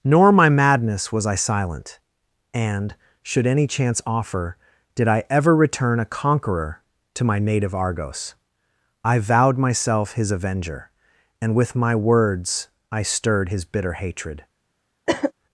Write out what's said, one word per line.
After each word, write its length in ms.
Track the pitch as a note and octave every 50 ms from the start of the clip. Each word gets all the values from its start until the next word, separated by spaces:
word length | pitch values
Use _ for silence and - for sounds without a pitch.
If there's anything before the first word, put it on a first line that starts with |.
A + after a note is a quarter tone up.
| _
Nor 280 | C3+ D3 E3+ F#3+ G3+
my 180 | G3+ F#3+ E3 D3+
madness 640 | D3 C#3+ C#3 C#3 C#3 B2+ A#2 A2 G#2 F#2+ - -
was 160 | - A2 G2+
I 80 | G#2+ G2
silent: 640 | F#2+ - - G#2+ G2+ G2 F2 D#2+ C2 - - - _ _ _ _ _ _ _ _ _ _ _ -
and, 400 | B2 A2+ G#2+ G#2 G2 G2+ G#2 - _ _ _ _ _
should 240 | _ - - C3 A#2
any 220 | B2 C3 D3 D3
chance 340 | B2+ - - C3 B2 A#2 - -
offer, 540 | - A2+ A#2 G#2+ - - F#2 F2 F2 F2 _ _ _ _ _ _ _ _
did 120 | - A#2
I 180 | A2+ G#2+ A2 - _
ever 260 | C3+ D3 C#3+ E3+ E3
return 440 | D#3 D#3 C#3+ - - C3 A#2+ A#2 A#2
a 80 | A2+
conqueror 720 | _ - - - C#3+ D3 D3 - A2 F#2 E2+ D#2 D#2 D#2 _ _ _ _ _ _ _ _
to 100 | - B2
my 140 | A#2+ G#2
native 380 | G2+ G#2 G#2+ G#2+ G#2 G2+ F#2+ F#2+
Argos, 580 | F#2+ F#2 F#2 F2 E2 D#2 C2+ - - - - - _ _ _ _ _ _ _ _ _ _ _ _ _ -
I 160 | A2+ A#2+ A#2+
vowed 400 | G#2 G2+ A#2 A#2 B2+ C3+ B2+ B2+
myself 540 | C3+ B2+ A#2 - - B2 A2+ G#2+ G#2 - -
his 180 | A#2+ A2 G2
avenger, 580 | G#2 F2+ F#2+ F#2+ F#2 F#2+ E2+ E2 D2 C2 - _ _ _ _ _ _ _ _ _ _ _
and 160 | A2+ A2+ G#2+
with 180 | A#2+ A#2+ - -
my 220 | B2+ A#2+ A#2 A#2
words 720 | A2 G#2 A2+ A#2 A#2 A2 G#2 F#2+ F2+ F2 - - - - _ _ _ _ _
I 100 | A2 A2
stirred 460 | G2+ - - - - A#2 G#2+ G2+ G2
his 180 | F2 G#2 F#2+ E2+
bitter 300 | _ - G#2+ F#2 F2+ E2+
hatred. 500 | - G2+ F2+ E2 - - E2 D2+ C#2+ - _ _ _ _ _ _ _ _ _ _ _ _ - C#4 - - C4+ _ _ _ _